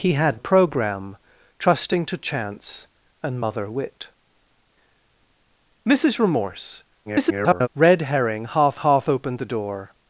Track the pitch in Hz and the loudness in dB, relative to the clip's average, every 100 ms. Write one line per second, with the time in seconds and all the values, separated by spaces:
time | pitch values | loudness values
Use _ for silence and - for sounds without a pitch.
0 | 185 139 156 110 - 190 180 139 107 98 | 0 2 0 -2 2 4 4 0 -2 -4
1 | 98 98 _ _ _ _ 185 156 - 180 | -10 -16 _ _ _ _ 0 2 0 -2
2 | 165 170 - 139 104 104 - - - _ | -2 -6 -6 -6 -6 -10 -14 -14 -18 _
3 | _ _ 143 127 113 107 101 117 135 _ | _ _ -8 -4 -4 -4 -6 -6 -8 _
4 | - _ _ _ _ _ _ _ _ _ | -20 _ _ _ _ _ _ _ _ _
5 | _ _ _ _ _ _ _ _ 214 285 | _ _ _ _ _ _ _ _ 2 4
6 | 311 226 214 139 98 - - - _ _ | 4 2 2 2 -2 -8 -12 -14 _ _
7 | - - - 202 208 180 - 139 165 180 | -4 0 0 2 2 2 0 4 6 6
8 | 139 143 117 110 113 160 143 - 156 139 | 2 0 0 -2 -2 2 2 2 2 2
9 | - 131 139 123 110 117 101 98 98 _ | 2 -2 -2 -6 -4 -4 -4 -8 -10 _